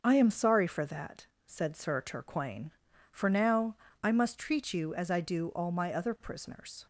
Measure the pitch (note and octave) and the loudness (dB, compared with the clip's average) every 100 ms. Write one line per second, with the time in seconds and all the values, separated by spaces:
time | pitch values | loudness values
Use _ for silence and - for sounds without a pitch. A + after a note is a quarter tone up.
0 | A#3+ C#4 A#3+ - A3+ A3 F3 - D3 D3+ | 6 6 6 6 4 4 2 -2 -4 -6
1 | D3 - - _ _ - D#3 D#3 - C3+ | -10 -14 -20 _ _ -4 -4 -4 -4 -4
2 | - - - D#3+ C3+ G#2 D#3 _ _ _ | -4 -12 -8 -8 -6 -10 -12 _ _ _
3 | _ - G3 G3 A3 A3+ A3+ - - _ | _ -2 2 4 4 4 0 -6 -20 _
4 | G#3 A3+ A#3+ - - D4+ - F3+ D#3 E3 | 0 2 2 -2 -2 -2 0 -4 -2 -4
5 | F3 F3 E3 F3 E3 - F3 F3 F3 - | -2 -2 0 -2 -2 -4 -2 -2 -2 -2
6 | A#3 A3 - - - - - - | -4 -6 -10 -10 -12 -14 -16 -16